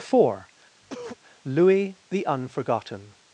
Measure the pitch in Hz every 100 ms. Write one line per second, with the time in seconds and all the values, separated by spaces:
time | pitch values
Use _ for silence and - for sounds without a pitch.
0 | - 254 143 95 - _ _ _ _ 254
1 | 480 - _ _ 139 139 185 196 196 190
2 | _ 190 - 135 127 - 131 113 - 101
3 | 104 _ _